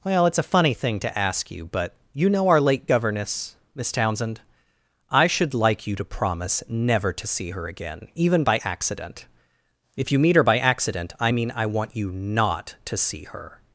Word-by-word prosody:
'Well, 185 -2 +3
it's 170 0 +2
a - - +2
funny 165 -4 +4
thing 115 -3 -3
to - - -4
ask 100 -2 -1
you, 85 -1 -11
but - - -4 0.2
you 170 +8 +2
know 195 -1 +2
our 165 -4 +7
late 135 -2 +1
governess, 110 -4 -1 0.2
Miss - - -3
Townsend? 110 +1 -1 0.7
I 160 - +6
should 175 -6 0
like 110 -2 +1
you 105 -1 -4
to 100 - -6
promise 90 0 -2
never 115 -4 +1
to 85 0 -9
see 90 - -3
her 85 -2 -7
again, 85 -1 -10
even 170 -1 +3
by - - +2
accident. - - -5 0.7
If 135 +1 -4
you 135 - +4
meet 170 +3 +5
her 160 - +8
by - - +5
accident, 125 -9 0
I 115 0 +2
mean 120 0 -1
I 110 -1 -1
want 110 +2 -4
you 100 -4 -4
not 105 +3 -2
to - - -5
see - - -1
her.' - - -15
115 Hz, 195 wpm, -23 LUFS, 100-145 Hz, 0.7 s, her